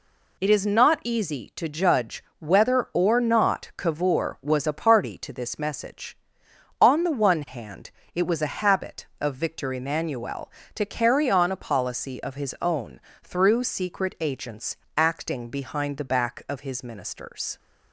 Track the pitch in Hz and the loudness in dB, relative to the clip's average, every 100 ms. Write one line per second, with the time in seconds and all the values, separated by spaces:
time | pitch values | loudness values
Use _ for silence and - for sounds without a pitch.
0 | _ _ _ _ 196 208 202 208 269 330 | _ _ _ _ 2 2 4 4 4 4
1 | 240 233 175 143 - - 165 147 185 139 | -2 -4 -2 -6 -8 -8 -8 0 2 2
2 | 113 - _ _ 151 190 220 254 - 175 | 0 -12 _ _ 2 4 4 2 0 0
3 | 190 240 233 226 143 95 - - 175 151 | 2 2 2 4 2 0 -6 -4 -4 0
4 | 185 147 87 - 147 151 151 147 226 220 | 0 2 0 -4 0 0 0 0 4 4
5 | 131 92 - 127 123 - 151 143 - - | 4 -8 -12 -8 -8 -4 -6 -6 -12 -12
6 | - - _ _ _ _ _ _ 233 302 | -16 -16 _ _ _ _ _ _ 6 6
7 | 349 262 208 165 147 131 107 - 120 _ | 0 2 4 4 -2 -10 -10 -12 -16 _
8 | _ 170 175 156 147 - 208 190 - - | _ -4 0 0 -2 0 2 2 0 -14
9 | - _ 147 131 160 - 135 131 131 151 | -20 _ -4 -2 -6 -4 -6 -4 -2 -2
10 | 165 131 101 50 - - - - 202 - | -2 -4 -6 -8 -10 -16 -20 -6 -6 2
11 | 233 269 302 190 175 190 - 139 127 123 | 4 4 4 4 2 0 0 0 0 -4
12 | - 127 135 131 139 - 175 156 90 65 | -8 -6 -8 -6 -6 -2 -2 -2 -4 -14
13 | - - - 180 190 233 247 - 180 - | -20 -20 -8 4 4 4 0 -4 -6 -4
14 | 185 - 156 131 127 107 - - _ - | -6 -2 -4 -4 -8 -10 -10 -12 _ 0
15 | 160 - - 131 120 139 131 147 143 143 | 0 0 -6 -6 -4 -6 -6 -4 -4 -4
16 | 135 127 120 - - 143 139 127 123 107 | -2 0 0 -6 -8 -8 -6 -8 -10 -10
17 | 85 - 67 - - - _ _ _ | -12 -12 -14 -10 -10 -12 _ _ _